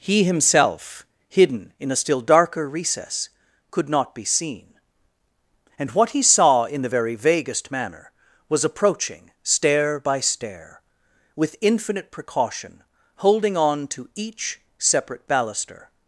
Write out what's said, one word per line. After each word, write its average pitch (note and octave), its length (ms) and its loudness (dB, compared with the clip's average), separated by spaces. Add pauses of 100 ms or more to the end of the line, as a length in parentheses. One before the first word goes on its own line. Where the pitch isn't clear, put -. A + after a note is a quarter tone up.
He G#3 200 2
himself, D3 800 2 (240)
hidden C3+ 500 2
in C#3 120 -6
a C3 40 -4
still C3 260 -2
darker D#3 460 2
recess, - 640 -8 (400)
could D#3 180 -4
not C#3+ 280 -2
be A2 100 -12
seen. - 480 -4 (1040)
And C#3 140 -8
what G#3 180 2
he C#4 140 -2
saw C#3 420 6
in C#3+ 160 -8
the B2+ 80 -4
very A#2 260 0
vaguest B2+ 560 0
manner G#2+ 400 -10 (380)
was D3+ 160 0
approaching - 680 -2 (120)
stair D3 580 0
by C3+ 200 -2
stair, G2 600 -8 (540)
with D3+ 260 -2
infinite G#3+ 520 -2
precaution, A2 720 -6 (320)
holding G3+ 400 2
on D3 320 0
to - 260 -12
each - 460 -10 (160)
separate - 500 -2
baluster. A2 600 -6 (180)